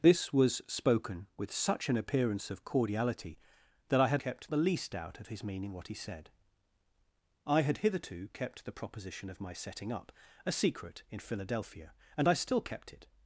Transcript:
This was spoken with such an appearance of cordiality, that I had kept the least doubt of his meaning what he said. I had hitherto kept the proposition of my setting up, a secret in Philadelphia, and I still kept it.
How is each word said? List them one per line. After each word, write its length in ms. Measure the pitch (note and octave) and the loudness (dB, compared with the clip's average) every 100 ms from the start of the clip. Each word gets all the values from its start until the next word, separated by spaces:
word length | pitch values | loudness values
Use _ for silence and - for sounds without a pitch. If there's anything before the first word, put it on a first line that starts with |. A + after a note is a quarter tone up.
This 320 | D#3+ F3 - | 10 8 4
was 280 | C3+ C3 - - | 6 6 4 -6
spoken 600 | - C3+ A#2 - F2 G2 - | 0 4 4 2 -8 -10 -8
with 140 | G#2 | -6
such 360 | - - G3+ - | -2 0 0 0
an 100 | A#2 | 0
appearance 520 | G#2 C3+ A#2+ G2+ - | 2 2 2 0 -4
of 160 | G2 | -10
cordiality, 720 | - C3+ A2 G#2 B2 - E2+ - - _ _ _ _ | -2 0 2 2 0 -2 -8 -12 -20 _ _ _ _
that 120 | C3 | 4
I 60 | B2+ | 4
had 140 | C#3+ | 4
kept 320 | C3 - - | -2 -8 -4
the 60 | D3+ | 0
least 360 | F3 F3 - | 2 0 -4
doubt 280 | F#2 E2 - | -6 -8 -12
of 80 | G#2 | -10
his 140 | G#2+ | -8
meaning 300 | G#2 F#2+ G2 | -6 -4 -6
what 160 | F#2 - | -8 -10
he 60 | |
said. 360 | G#2+ - E2 - _ _ _ _ _ _ _ _ _ _ _ - | -10 -8 -10 -14 _ _ _ _ _ _ _ _ _ _ _ 2
I 160 | D3+ | 2
had 160 | D3 - | 4 2
hitherto 500 | G#3+ F#3 - F2 G2+ | 2 0 -6 -10 -10
kept 320 | - B2 - - | -6 -8 -6 -12
the 60 | |
proposition 580 | - A2 G#2+ F#2+ - F#2+ | -10 -10 -8 -10 -10 -10
of 100 | F#2+ | -8
my 140 | F#2 | -10
setting 380 | F2 - - G2+ | -8 -10 -8 -6
up, 200 | A#2 - - - - - | -6 -8 -20 -20 -10 -6
a 60 | |
secret 520 | - F#3+ - F2 - - | 0 0 0 -12 -14 -12
in 100 | G#2 | -12
Philadelphia, 720 | - G#2+ G2 A2+ - - D#2+ - - - | -6 -6 -2 -4 -4 -14 -18 -20 -10 2
and 100 | F3 | 2
I 60 | |
still 280 | F3 - B3 | 2 2 0
kept 300 | - A#2 - | 0 -10 -10
it. 160 | - - _ | -20 -20 _